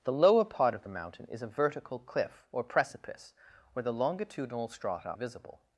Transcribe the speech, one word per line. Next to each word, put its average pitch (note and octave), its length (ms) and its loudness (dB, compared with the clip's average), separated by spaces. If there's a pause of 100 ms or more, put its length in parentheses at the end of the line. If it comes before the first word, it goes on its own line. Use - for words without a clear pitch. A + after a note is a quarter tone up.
The C3 80 0
lower G3 340 8
part B2+ 280 2
of G#2 100 -10
the G2+ 60 -12
mountain F2 420 -10
is G#2+ 140 -10
a A#2 40 -8
vertical C#3+ 520 -2
cliff - 540 -4
or B2 100 -2
precipice - 720 -2 (400)
where B2 100 -6
the A#2+ 100 -2
longitudinal B2+ 760 -4
strata F2 440 -6
visible. A2 480 -10 (160)